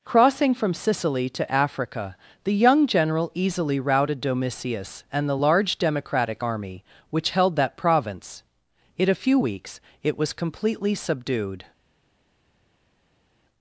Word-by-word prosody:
Crossing 265 Hz, +3 st, +5 dB
from 215 Hz, -7 st, -1 dB
Sicily 160 Hz, -10 st, -1 dB
to 135 Hz, -, -5 dB
Africa, 130 Hz, -8 st, -2 dB, 0.3 s
the 200 Hz, -, 0 dB
young 255 Hz, +8 st, +6 dB
general 160 Hz, -5 st, +1 dB
easily 175 Hz, -6 st, -1 dB
routed 140 Hz, +1 st, +1 dB
Domitius 125 Hz, -5 st, -4 dB
and 145 Hz, +1 st, -1 dB
the 140 Hz, -, 0 dB
large 165 Hz, +8 st, +3 dB
Democratic 140 Hz, -, -1 dB
army 100 Hz, -6 st, -6 dB, 0.3 s
which 160 Hz, +1 st, 0 dB
held 185 Hz, -2 st, +2 dB
that 135 Hz, -3 st, +1 dB
province. 145 Hz, -, -1 dB, 0.5 s
In 185 Hz, +2 st, +1 dB
a 195 Hz, -, +5 dB
few 265 Hz, +5 st, +2 dB
weeks 105 Hz, -, -2 dB, 0.2 s
it 150 Hz, 0 st, -1 dB
was 155 Hz, -1 st, -1 dB
completely 205 Hz, +5 st, -2 dB
subdued. 120 Hz, -, -4 dB
150 Hz, 125 wpm, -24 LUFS, 125-185 Hz, 0.5 s, young